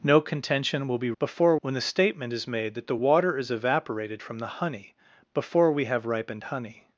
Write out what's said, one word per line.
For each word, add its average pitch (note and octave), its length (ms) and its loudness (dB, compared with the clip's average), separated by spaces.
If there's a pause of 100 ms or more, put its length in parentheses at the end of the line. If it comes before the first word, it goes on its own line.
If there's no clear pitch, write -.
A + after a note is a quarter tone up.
No D3 180 8
contention C#3 640 -2
will B2 100 0
be A#2+ 200 -2
before E3 440 2
when C3+ 120 -4
the B2+ 80 -2
statement F3+ 520 0
is A2+ 120 -6
made A2 280 -4
that A#2 140 -10
the B2+ 80 0
water D3 440 4
is B2 120 -6
evaporated A2+ 720 -2
from A#2 160 -10
the A2+ 80 -8
honey B2+ 480 -8 (380)
before E3 380 4
we C#3+ 140 0
have A#2 220 -2
ripened A2 380 -4
honey. A#2+ 400 -10 (140)